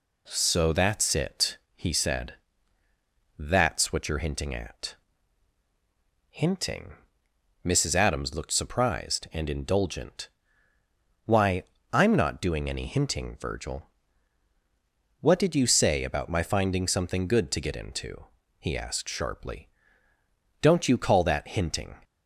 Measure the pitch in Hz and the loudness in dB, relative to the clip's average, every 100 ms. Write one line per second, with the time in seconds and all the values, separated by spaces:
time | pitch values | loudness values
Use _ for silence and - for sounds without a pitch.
0 | _ _ - - - 87 82 80 95 107 | _ _ -10 -2 0 2 2 4 2 2
1 | - 78 67 _ - - _ _ 92 76 | 0 0 -2 _ -4 -4 _ _ -2 -2
2 | - 64 60 - _ _ _ _ _ _ | -2 -4 -6 -16 _ _ _ _ _ _
3 | _ _ _ - 73 92 80 - - 80 | _ _ _ -14 2 4 4 2 -2 -2
4 | - 73 78 69 73 60 55 - - - | -4 -4 -4 -6 -6 -8 -10 -14 -16 -16
5 | _ _ _ _ _ _ _ _ _ _ | _ _ _ _ _ _ _ _ _ _
6 | _ _ _ - 160 190 - 50 50 - | _ _ _ -2 -2 0 -6 -8 -12 -20
7 | _ _ _ _ _ _ 87 90 - 87 | _ _ _ _ _ _ 0 2 2 4
8 | 104 71 69 80 - - - - 123 64 | 2 2 -4 -8 -4 -4 -2 -2 0 -2
9 | 50 - - 82 76 71 69 95 92 - | -6 -6 -6 -6 -4 -4 0 0 0 -4
10 | 57 - - _ _ _ _ _ _ _ | -10 -14 -18 _ _ _ _ _ _ _
11 | _ _ - 110 101 92 - _ _ 135 | _ _ 2 4 4 2 -6 _ _ 2
12 | 202 196 73 62 90 78 71 67 67 135 | 4 4 2 0 -2 -2 -2 -4 -4 -2
13 | 143 - 62 60 60 52 - 67 - _ | -2 -4 -8 -8 -8 -8 -8 -10 -12 _
14 | _ _ _ _ _ _ _ _ _ _ | _ _ _ _ _ _ _ _ _ _
15 | _ _ 131 185 196 147 123 - 104 71 | _ _ 2 4 2 2 4 4 4 2
16 | 65 69 - 82 85 101 95 92 90 98 | -2 -4 -2 -2 0 0 2 0 0 -2
17 | 90 92 90 117 76 - 73 60 52 - | -2 -2 2 2 2 -4 -4 -8 -10 -10
18 | 53 50 - _ _ _ - 64 58 - | -10 -14 -18 _ _ _ -6 -6 -6 -8
19 | - - 57 52 - 58 - _ _ _ | -8 -6 -6 -6 -12 -12 -16 _ _ _
20 | _ _ _ _ _ _ 147 170 - 120 | _ _ _ _ _ _ 4 4 4 2
21 | - 98 85 73 - - 82 - 50 - | 4 4 4 0 -2 -4 -2 -4 -8 -16
22 | _ _ | _ _